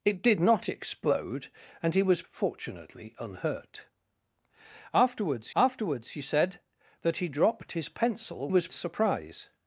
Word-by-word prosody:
It 205 -3 +1
did 225 -6 +6
not 225 +7 +5
explode, - - -2 0.3
and 165 0 +2
he 190 - +5
was 185 -3 +2
fortunately - - -6
unhurt. - - -6 1.1
Afterwards 200 - +2
afterwards, 210 - +2
he 145 - -7
said 150 +7 +1 0.4
that 165 -1 +1
he 180 - -1
dropped 160 +11 +1
his 165 -4 -3
pencil 225 - -2
was 185 +1 +2
surprise. 175 - -2
180 Hz, 125 wpm, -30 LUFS, 155-220 Hz, 1.1 s, did